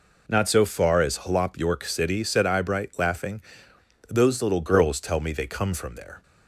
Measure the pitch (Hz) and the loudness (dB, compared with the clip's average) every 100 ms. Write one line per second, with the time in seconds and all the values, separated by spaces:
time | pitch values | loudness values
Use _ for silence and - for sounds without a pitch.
0 | _ _ - 107 104 110 104 - 87 87 | _ _ -2 0 4 4 2 2 4 4
1 | 76 - - 92 92 - 80 87 - - | 2 -2 -2 0 0 -2 -2 -2 -4 -4
2 | 82 98 110 113 95 95 92 98 104 - | -2 -2 0 0 2 0 -2 -4 -4 -4
3 | 87 87 95 110 - - - _ _ _ | -4 -2 -8 -10 -16 -20 -20 _ _ _
4 | - 110 127 123 113 92 80 95 78 69 | -4 2 2 2 0 -2 4 4 4 0
5 | - 82 80 78 67 - 98 87 65 60 | -4 -4 -4 -6 -8 -4 -4 -4 -8 -14
6 | - - _ _ | -18 -20 _ _